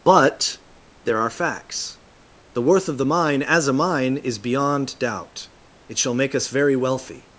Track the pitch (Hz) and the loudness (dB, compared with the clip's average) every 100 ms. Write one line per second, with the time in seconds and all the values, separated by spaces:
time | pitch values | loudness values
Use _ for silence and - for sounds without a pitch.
0 | 156 185 143 - - - - - - - | 6 6 6 2 -8 -8 -18 -20 -20 -8
1 | - 110 113 - 170 98 - - - - | -2 0 -2 -2 -4 -4 -10 -10 -10 -14
2 | - - - - - 120 127 185 185 131 | -20 -20 -20 -20 -8 -2 2 2 2 -4
3 | 135 170 160 139 135 165 139 135 175 151 | 0 2 2 0 2 2 2 0 0 0
4 | 131 139 127 107 117 131 143 143 135 - | 0 -2 -4 -6 -4 -2 0 -2 -4 -6
5 | 123 98 82 - - - - - - 110 | -6 -6 -12 -16 -18 -20 -20 -20 -10 -4
6 | 135 123 135 135 - 131 143 135 127 131 | -2 0 0 -2 -2 0 2 2 0 -4
7 | - 127 - | -6 -18 -20